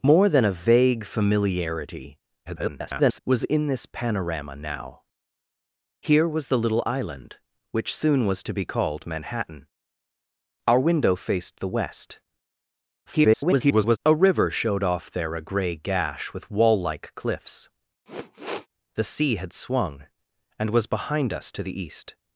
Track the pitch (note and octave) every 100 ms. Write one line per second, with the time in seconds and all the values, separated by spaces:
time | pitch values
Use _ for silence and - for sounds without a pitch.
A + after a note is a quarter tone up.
0 | C#3 E3 G3+ D3 A2 F2 A2+ A#2+ B2+ A#2+
1 | G#2+ - G#2 G#2 G2+ F2+ E2 E2 D2 D#2+
2 | C#2 C#2+ _ _ - F2 F2 D2 D#2+ C#2+
3 | C#3 - - B2+ - D3+ D3+ C3 - -
4 | A#2+ G#2 E2+ D#2+ C#2+ C#2+ D2+ C#2+ C2 -
5 | _ _ _ _ _ _ _ _ _ _
6 | - D3+ E3 D3+ - B2+ A2+ A2 A2+ C3
7 | G2 C#2 - - _ _ _ A2+ - -
8 | D#3 C#3 G#2+ F#2+ - F#2+ F2+ A#2+ F2 D2+
9 | - D#2+ - A#2 - D2+ C#2 _ _ _
10 | _ _ _ _ _ _ - B2 D3 E3+
11 | A2 F2+ - F#2+ - _ F#2+ A2 F2+ -
12 | - - _ _ _ _ _ _ _ _
13 | _ - D3+ - D3+ C#3 C#3+ G#2+ G#2 A2+
14 | D#3 D#3 F#3+ B2 F2 - A2+ G2 F#2 F2
15 | - F2+ D#2+ E2 D#2 G2 F#2 E2 G2 F#2
16 | D#2+ D2 - F#2 - G2+ A2+ G#2 E2+ D#2
17 | - - A#2+ E2+ - - - _ _ _
18 | _ - - - - - - _ _ -
19 | A2 - D3+ G2 F2 - - B2+ F2 C#2
20 | - _ _ _ _ _ A2 A2+ G#2+ G#2
21 | - D3+ B2+ E2 - - F2 - E2 -
22 | - _ _